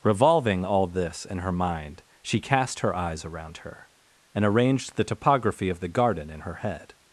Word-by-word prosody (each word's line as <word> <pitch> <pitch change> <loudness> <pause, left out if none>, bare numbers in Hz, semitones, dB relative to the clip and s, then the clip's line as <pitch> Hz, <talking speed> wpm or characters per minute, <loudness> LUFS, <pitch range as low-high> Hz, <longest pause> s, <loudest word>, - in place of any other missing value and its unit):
Revolving 105 - +4
all 95 -1 +2
this 85 -3 -5
in 95 -3 -7
her 95 +1 -3
mind, 85 -4 -4 0.2
she - - -1
cast 130 -2 +1
her 105 -5 0
eyes 85 -3 -4
around 80 0 -12
her, - - -17 0.4
and 105 - 0
arranged 125 +5 +3
the 110 - +2
topography 110 -5 +1
of 90 -2 -4
the 90 - -5
garden 90 -6 +1
in 80 0 -14
her - - -10
head. - - -8
95 Hz, 185 wpm, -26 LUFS, 85-110 Hz, 0.4 s, Revolving